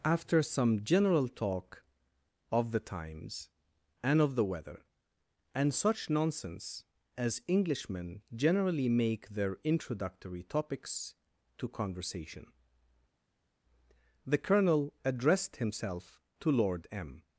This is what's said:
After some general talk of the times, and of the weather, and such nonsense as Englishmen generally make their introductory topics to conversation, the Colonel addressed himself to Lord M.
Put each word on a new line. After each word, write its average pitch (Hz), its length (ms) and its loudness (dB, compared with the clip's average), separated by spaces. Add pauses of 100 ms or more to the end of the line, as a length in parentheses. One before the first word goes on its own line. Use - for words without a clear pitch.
After 165 360 2
some 117 420 0
general 170 440 4
talk - 560 -4 (680)
of 117 200 2
the 113 80 0
times, 82 720 -10 (520)
and 147 180 4
of 143 160 2
the 117 100 4
weather, 87 360 -8 (720)
and 143 180 2
such - 380 -2
nonsense 151 760 -4 (300)
as 120 320 -4
Englishmen 104 760 -2 (120)
generally 160 540 2
make 117 400 2
their 101 340 -2
introductory 95 760 -2
topics - 720 -6 (460)
to 123 80 -4
conversation, 90 800 -8 (1800)
the 139 100 2
Colonel 165 560 4 (100)
addressed 135 540 0
himself 101 640 -4 (200)
to 160 120 2
Lord 98 400 2
M. 82 300 -8 (160)